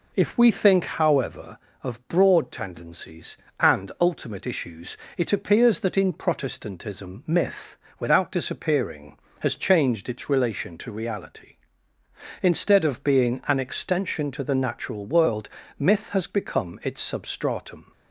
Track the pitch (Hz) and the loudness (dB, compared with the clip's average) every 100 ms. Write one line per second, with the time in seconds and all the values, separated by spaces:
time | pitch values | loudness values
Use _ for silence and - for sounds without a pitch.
0 | _ - 165 - 240 - 208 185 - - | _ -2 0 6 4 6 4 4 0 0
1 | 156 143 92 78 - 110 _ _ 131 113 | 4 4 0 -6 -16 -18 _ _ -8 -8
2 | _ 170 196 175 127 - 98 87 80 82 | _ 4 6 4 2 -8 -8 -8 -14 -14
3 | - 80 - - _ - 160 120 95 - | -14 -14 -16 -20 _ 0 2 2 -4 0
4 | 180 160 120 101 131 - - 82 85 - | 0 0 -8 -6 -6 -8 -10 -12 -14 -14
5 | - - 170 196 - 214 240 196 185 - | -14 -4 0 0 4 4 6 4 0 2
6 | 196 - - - 131 - 110 90 110 95 | 0 0 -2 -2 -4 -6 -8 -8 -8 -8
7 | 92 95 - 170 127 - - - _ _ | -10 -10 0 0 0 -6 -16 -20 _ _
8 | 120 160 185 180 - 139 - 147 95 76 | 2 2 2 -4 -4 -4 0 0 0 -8
9 | 73 - _ _ 139 - - 180 135 110 | -16 -20 _ _ -4 -2 4 4 4 0
10 | - 123 - 135 123 110 98 85 - 107 | -4 -8 0 0 0 -2 -10 -10 -8 -6
11 | 113 107 80 - - _ _ _ _ _ | -4 -6 -10 -18 -20 _ _ _ _ _
12 | _ _ - - 185 170 - 202 160 127 | _ _ -18 -2 0 2 4 4 4 0
13 | - 135 123 131 - 135 131 - - 185 | 2 4 4 0 0 0 -2 -8 -2 -2
14 | 190 - 147 131 131 131 127 - - 107 | -2 -4 -4 -4 -2 0 0 -4 -8 -8
15 | 101 165 156 107 - - - _ 139 202 | 0 2 2 0 -8 -20 -20 _ 2 2
16 | - 196 - 104 - - 90 98 139 135 | 0 -4 -2 -4 0 -2 -2 -6 -6 -4
17 | - 107 - - 143 110 - - - _ | -6 -6 -6 -4 -4 -4 -8 -18 -20 _
18 | _ | _